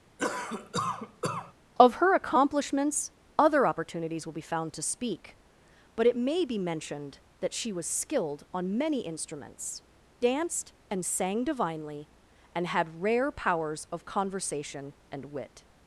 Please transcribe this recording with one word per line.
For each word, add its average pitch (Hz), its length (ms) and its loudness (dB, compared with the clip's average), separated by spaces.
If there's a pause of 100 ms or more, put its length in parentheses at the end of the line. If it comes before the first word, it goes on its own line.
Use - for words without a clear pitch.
(1800)
Of 247 160 10
her 359 200 4
accomplishments 285 960 2 (260)
other 285 300 6
opportunities 165 580 -4
will 160 80 -8
be 160 80 -8
found 160 320 -4
to 160 80 -8
speak; - 560 -6 (580)
but 233 120 6
it 240 80 8
may 285 280 2
be 240 140 -2
mentioned 156 640 -4 (200)
that 196 140 -2
she 233 180 -4
was 175 140 -4
skilled 165 640 -2
on 185 280 -2
many 294 220 0
instruments, - 840 -10 (360)
danced 269 540 0 (160)
and 190 160 -2
sang 202 380 0
divinely, 160 680 -4 (460)
and 175 100 0
had 165 380 0
rare 240 280 2
powers 160 600 0
of 170 140 -8
conversation 156 920 -4 (160)
and 139 140 -8
wit. 143 400 -10 (220)